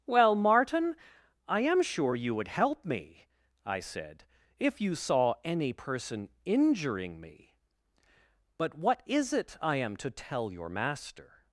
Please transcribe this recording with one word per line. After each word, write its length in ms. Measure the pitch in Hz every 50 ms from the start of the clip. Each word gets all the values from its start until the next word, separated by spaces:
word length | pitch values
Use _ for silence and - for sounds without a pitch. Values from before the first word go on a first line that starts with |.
| _
"Well, 300 | - 247 240 233 220 214
Martin, 600 | 208 208 208 220 240 262 - - 330 330 339 320 - - - - - _ _ _ _ _
I 140 | - 185 208
am 200 | 247 302 359 370
sure 340 | 330 - - - 147 123 123
you 200 | 120 120 120 113
would 120 | 107 107
help 380 | - - 165 214 277 294 - -
me," 400 | 175 131 95 73 78 80 - - _ _ _ _ _ _ _ _
I 140 | 101 98 95
said, 460 | 87 - - 92 78 76 78 78 - _ _ _ _ _ _
"if 240 | _ 247 285 - -
you 140 | 214 196 170
saw 400 | - - - 156 131 127 120 113 - -
any 300 | 156 170 170 151 131
person 580 | 117 - - - 131 123 - - 120 104 101 - _ _ _
injuring 760 | 175 208 269 302 311 285 190 151 135 107 95 92 87 82 80
me. 360 | 82 80 - - - _ _ _ _ _ _ _ _ _ _ _ _ _ _ _ _ _ _ _ _ _ _
But 180 | - 160 160 -
what 280 | 151 165 226 254 - _
is 280 | - 247 294 285 240
it 240 | 302 254 - - - -
I 160 | - 160 147
am 200 | 135 127 107 104
to 140 | - - 135
tell 400 | - - - - 147 123 117 104
your 180 | 92 87 85 82
master?" 760 | 87 101 113 139 147 - - - - - - - - _ _ _